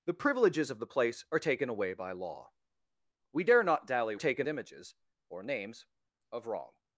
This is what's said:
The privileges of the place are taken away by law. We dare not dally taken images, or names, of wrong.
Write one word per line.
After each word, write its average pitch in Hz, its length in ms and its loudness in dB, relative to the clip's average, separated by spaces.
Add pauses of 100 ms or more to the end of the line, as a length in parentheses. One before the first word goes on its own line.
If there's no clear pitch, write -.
The 170 80 -2
privileges 185 560 4
of 113 80 -8
the 113 80 -6
place 120 440 0
are 160 60 0
taken 143 320 0
away 101 240 -2
by 92 180 -8
law. 90 400 -10 (800)
We 160 120 -2
dare 233 200 6
not 165 220 2
dally 117 300 0
taken 131 320 0
images, 117 480 -8 (340)
or 90 140 -12
names, 110 460 -8 (420)
of 117 160 -10
wrong. 76 300 -8 (220)